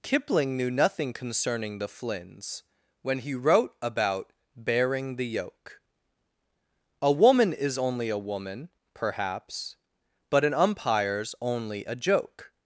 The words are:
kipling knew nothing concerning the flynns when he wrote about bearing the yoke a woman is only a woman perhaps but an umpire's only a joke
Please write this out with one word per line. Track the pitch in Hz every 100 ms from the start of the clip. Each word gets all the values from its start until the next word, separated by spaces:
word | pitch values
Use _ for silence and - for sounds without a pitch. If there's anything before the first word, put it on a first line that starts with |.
kipling | - 277 277 185 135 131
knew | 127
nothing | 127 165 - 139
concerning | - 123 113 127 117 110 104
the | 101
flynns | - 120 98 90 101 - - _ _ _ _
when | 131 131
he | 135
wrote | 131 131 196 247 _
about | 120 113 104 95 - _ _
bearing | 120 113 117 127 135 135
the | 123 123
yoke | 110 90 _ - - _ _ _ _ _ _ _ _ _ _ _ _
a | 143
woman | 143 226 262 208
is | 147 143 127
only | 127 123 117
a | 104
woman | 101 101 95 101 170 _ _
perhaps | - 110 101 98 95 _ - - - _ _ _ _ _
but | 143
an | 147
umpire's | 143 196 202 131 110 101 101 110 -
only | 123 120 110 104
a | -
joke | 120 156 196 - - - _